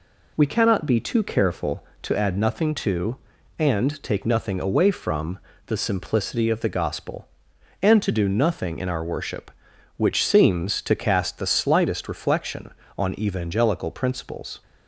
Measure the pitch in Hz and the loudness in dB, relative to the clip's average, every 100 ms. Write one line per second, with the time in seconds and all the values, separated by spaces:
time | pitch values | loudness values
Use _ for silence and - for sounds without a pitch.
0 | _ _ _ - 143 226 226 226 147 120 | _ _ _ 0 2 4 4 4 2 0
1 | - 226 - - 95 - 78 - - - | 2 -2 2 2 2 2 -4 -4 -10 -18
2 | - - 101 92 110 - 160 151 - 87 | -4 0 0 2 -2 0 -2 0 -2 0
3 | 98 131 _ _ _ - 151 104 127 151 | -2 -6 _ _ _ -2 0 2 0 -2
4 | - 104 110 113 - 95 95 117 196 - | -2 -2 2 0 0 -2 0 2 2 0
5 | - 76 80 95 - - - 107 - 95 | -4 -2 -4 -6 -12 -20 -6 -4 -2 -4
6 | - 110 - 120 113 110 107 92 80 - | -2 -2 -2 -2 0 0 -2 -2 -2 -4
7 | - - - _ _ _ - _ 202 220 | -10 -12 -14 _ _ _ -20 _ 4 4
8 | - 107 101 98 156 - 87 82 92 82 | 4 0 2 2 0 0 -4 -4 -4 -4
9 | 82 80 - - - - _ - _ - | -2 -4 -4 -10 -12 -20 _ -20 _ 0
10 | 107 - - 208 139 87 92 - - 107 | 0 2 4 6 6 4 -2 -6 -2 0
11 | 113 95 87 - 98 - - 165 151 90 | 2 2 0 -6 -4 -2 2 2 2 -2
12 | - 90 - 165 - - - - - - | -8 -6 -2 -2 -4 -10 -12 -18 -16 -4
13 | 95 - 104 90 85 95 117 92 82 - | -4 -2 -4 -2 -4 0 0 0 -4 -2
14 | 127 127 - - - - _ _ | -4 -4 -10 -12 -12 -16 _ _